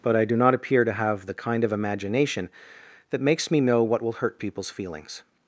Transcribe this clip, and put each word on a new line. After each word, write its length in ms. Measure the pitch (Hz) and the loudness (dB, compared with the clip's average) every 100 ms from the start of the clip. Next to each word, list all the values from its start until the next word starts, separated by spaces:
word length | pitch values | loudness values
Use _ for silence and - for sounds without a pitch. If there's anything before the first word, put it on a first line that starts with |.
But 140 | 120 | 2
I 100 | 113 | 2
do 100 | 110 | 2
not 180 | 117 127 | 4 4
appear 300 | 127 - 131 | 2 2 2
to 100 | 113 | 2
have 340 | 104 107 104 | 0 -2 -2
the 80 | 95 | -8
kind 300 | 98 117 117 | -8 -4 0
of 100 | 113 | 0
imagination 760 | 104 104 101 101 120 143 - 90 - - - - - _ | 0 -2 -4 -2 0 0 -2 -8 -12 -20 -20 -20 -20 _
that 100 | 131 | -2
makes 300 | 139 160 - | 0 0 0
me 80 | 156 | 2
know 240 | 127 120 | 4 4
what 180 | 113 113 | 2 0
will 120 | 117 | -2
hurt 260 | 113 117 - | -4 -4 -4
people's 300 | 104 95 92 | -8 -8 -10
feelings. 540 | - 95 76 76 - _ _ | -10 -10 -10 -14 -20 _ _